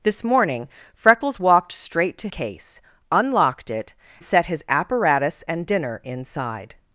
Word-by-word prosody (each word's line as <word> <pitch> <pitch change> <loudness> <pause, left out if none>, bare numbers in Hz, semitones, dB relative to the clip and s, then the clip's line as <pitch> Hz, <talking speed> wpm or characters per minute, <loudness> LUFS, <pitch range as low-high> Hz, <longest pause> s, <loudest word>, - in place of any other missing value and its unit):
This 215 +1 +1
morning 225 - +1 0.3
Freckles 235 +3 +4
walked 180 -1 +5
straight 170 +2 -1
to 215 - -3
case, 195 - -7 0.3
unlocked 225 - +2
it, 110 -1 -7 0.3
set 175 -1 +3
his 165 -4 -5
apparatus 150 - +1
and 165 0 -6
dinner 155 - -2
inside. 130 -2 -7
170 Hz, 130 wpm, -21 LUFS, 130-215 Hz, 0.3 s, walked